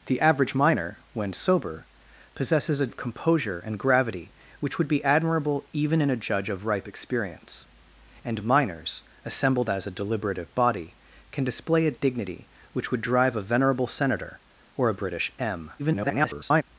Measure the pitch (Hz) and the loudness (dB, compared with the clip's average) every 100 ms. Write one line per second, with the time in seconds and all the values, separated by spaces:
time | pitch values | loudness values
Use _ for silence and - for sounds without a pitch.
0 | - 131 156 139 131 135 147 123 85 - | -2 4 4 4 2 4 4 2 -2 -10
1 | - 113 101 - - 185 95 80 - _ | -10 -4 -4 0 2 2 0 -10 -14 _
2 | - - - - 131 156 - 143 131 - | -20 -20 -20 -6 0 0 2 0 -2 -4
3 | 123 - 165 165 113 87 107 107 131 127 | -8 -2 2 2 0 -6 -6 -2 2 4
4 | 120 92 87 - - - 143 - 143 147 | 2 -4 -12 -20 -20 -6 -6 -2 0 2
5 | 139 151 165 165 147 143 - 147 147 160 | 4 2 2 0 0 -4 -4 -2 2 2
6 | 143 120 - 101 101 95 107 104 104 - | 2 0 0 -2 -2 -4 -2 -2 -4 -12
7 | - 123 98 78 - - - - - - | -4 -2 -2 -8 -14 -16 -16 -20 -20 -20
8 | - - 123 110 107 139 120 82 78 - | -20 -12 -6 -4 2 2 2 -4 -8 -10
9 | - - 120 - 135 127 113 98 98 92 | -14 -16 -6 0 2 2 0 -2 -4 -6
10 | 104 110 104 90 82 - 120 107 80 - | -4 -2 -2 -4 -4 2 2 2 -8 -16
11 | - - - - 127 - - 165 160 127 | -20 -20 -10 -4 -2 -4 0 2 2 2
12 | 135 123 95 87 - - - 131 - 120 | -2 0 -6 -8 -14 -20 -8 -6 -2 -4
13 | 113 123 131 117 98 120 135 127 127 - | 2 2 2 0 0 2 2 2 -2 0
14 | 135 98 78 - _ _ _ - 120 98 | 0 0 -4 -14 _ _ _ 0 0 2
15 | 95 85 - - 117 90 80 - 143 101 | -4 -4 -6 -4 -4 -4 -8 -6 -2 0
16 | 101 110 151 147 - 156 - | 0 0 -2 -2 2 2 4